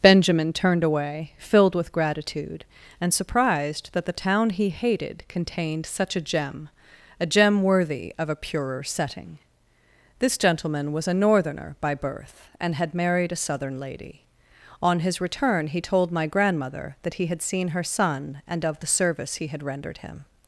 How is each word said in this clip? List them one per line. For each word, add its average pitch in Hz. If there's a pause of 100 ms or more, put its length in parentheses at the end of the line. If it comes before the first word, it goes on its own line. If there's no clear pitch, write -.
Benjamin 175
turned 175
away, 151
filled 196
with 170
gratitude, 156 (340)
and 175
surprised 175
that 175
the 175
town 208
he 202
hated 175
contained 160
such -
a 185
gem, 147 (500)
a 175
gem 208
worthy 170
of 160
a 151
purer 135
setting. 160 (800)
This 254
gentleman 151
was 156
a 180
Northerner 185
by 147
birth, - (120)
and 170
had 160
married 175
a 170
southern 135
lady. - (600)
On 175
his 175
return, 180
he 160
told 180
my 160
grandmother 151
that 165
he 180
had 170
seen 185
her 170
son, 147
and 170
of 156
the 160
service 165
he 160
had 143
rendered 139
him. - (220)